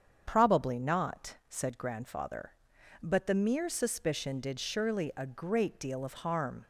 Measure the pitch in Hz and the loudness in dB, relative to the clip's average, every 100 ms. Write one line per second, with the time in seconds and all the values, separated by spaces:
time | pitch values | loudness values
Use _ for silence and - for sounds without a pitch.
0 | _ - - 220 226 165 131 123 131 180 | _ -16 0 6 8 6 4 -2 0 2
1 | 160 - - - _ - 131 123 123 110 | 0 -4 -14 -16 _ -4 -4 -4 -6 -6
2 | 131 76 69 57 - _ _ _ - - | -8 -6 -6 -8 -10 _ _ _ -20 -12
3 | 165 185 - 196 208 277 339 - 240 - | 0 0 4 2 4 2 0 0 -2 0
4 | 160 147 139 135 135 131 - 214 220 214 | -2 -2 -4 -4 -4 -4 -4 0 0 0
5 | 151 - 135 120 170 226 202 - 135 131 | -2 -4 -8 -6 0 2 2 -2 -4 -4
6 | 131 - 170 165 131 117 | -6 -6 -2 0 -2 -4